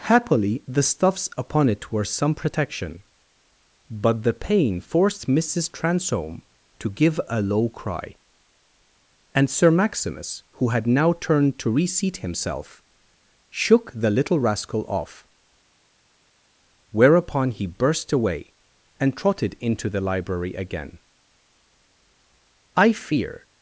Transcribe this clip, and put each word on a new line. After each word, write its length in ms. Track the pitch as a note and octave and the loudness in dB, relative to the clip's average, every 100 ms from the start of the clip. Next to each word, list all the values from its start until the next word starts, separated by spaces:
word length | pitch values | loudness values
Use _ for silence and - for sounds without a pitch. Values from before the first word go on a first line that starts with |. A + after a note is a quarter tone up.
Happily 600 | - A#3+ A#3+ B2+ G2+ A2+ - | 4 2 4 2 2 -2 -2
the 140 | C3 | -2
stuffs 480 | C#3 - F#3 F#3 - - | 0 2 0 0 -8 -8
upon 320 | - D#3 C#3 | -2 2 2
it 220 | G#2 - | 0 -4
were 120 | G#2+ | -4
some 300 | G2+ - D3+ | -4 -2 -2
protection, 680 | D#3 D3+ - C#3 - E2+ E2+ _ _ _ _ _ _ _ _ _ | -2 -4 -4 -4 -6 -10 -10 _ _ _ _ _ _ _ _ _
but 340 | A2 A2+ A2+ | 0 0 2
the 100 | A2+ | -2
pain 480 | - - G#3 C3 F2+ | -2 0 2 2 0
forced 460 | - E3 G3 - - | -2 2 2 0 0
Missus 420 | C#3 D#3+ F3 D#3+ | 0 0 -4 -6
Transome 720 | - E3 F3+ - F#2+ D#2 E2 _ _ _ _ | -4 -2 0 0 -4 -4 -10 _ _ _ _
to 100 | G#2+ | -8
give 320 | G2+ D#3 D#3 - | 2 2 2 -4
a 100 | A#2 | -2
low 300 | G2+ G#2 A#2 | 0 0 0
cry; 460 | - G#2+ E2+ - - _ _ _ _ _ _ _ _ _ _ _ | -4 -8 -8 -10 -18 _ _ _ _ _ _ _ _ _ _ _
and 120 | C#3 C#3 | 0 0
Sir 220 | - E3+ | 4 4
Maximus, 720 | E3+ G#3 - F#2+ D#2 - - _ | 4 0 -2 -8 -8 -12 -14 _
who 160 | - A#2+ | -4 -2
had 180 | A#2 A#2 | 0 0
now 260 | C3 E3 | 2 2
turned 460 | E3+ - D3 C#3+ - | 0 0 2 2 0
to 100 | A#2 | -2
reseat 480 | A#2 F3+ - F#3+ F3+ | 0 0 -2 -4 -4
himself, 640 | F2+ E2+ F#2 C#2 - - _ _ _ _ _ _ _ | -8 -6 -6 -8 -10 -20 _ _ _ _ _ _ _
shook 400 | - - A#3 - | -8 4 4 4
the 160 | A2+ A2 | -2 2
little 300 | G#2+ C#3 E3 | 2 2 0
rascal 480 | A#2 G#2 - A2 - | 0 -2 -4 -6 -4
off, 400 | G2 D#2+ - _ _ _ _ _ _ _ _ _ _ _ _ _ _ _ _ _ | -6 -6 -14 _ _ _ _ _ _ _ _ _ _ _ _ _ _ _ _ _
whereupon 580 | G#2+ C3 E3+ F3 C#3+ C3 | 6 6 6 2 -2 -2
he 160 | A2 F#2+ | -2 -8
burst 460 | - B2+ E3 - | 0 0 0 -2
away 400 | C#3+ G#2+ D#2 - _ _ _ _ _ | 0 0 -2 -10 _ _ _ _ _
and 160 | C3+ C3 | -2 0
trotted 400 | G3 F#3+ G2+ - | -2 0 -4 -2
into 300 | A#2 A2 G#2+ | -4 -2 -2
the 120 | G2 | -4
library 520 | F#2+ F#2+ F2+ F2 F2+ | -2 -4 -4 -4 -4
again. 480 | - F#2 E2+ C#2 - _ _ _ _ _ _ _ _ _ _ _ _ _ _ _ _ _ - | -6 -8 -8 -10 -16 _ _ _ _ _ _ _ _ _ _ _ _ _ _ _ _ _ 4
"I 160 | G#3+ | 4
fear 560 | G#3+ - D3 F2+ - _ _ | 4 -2 -2 -2 -8 _ _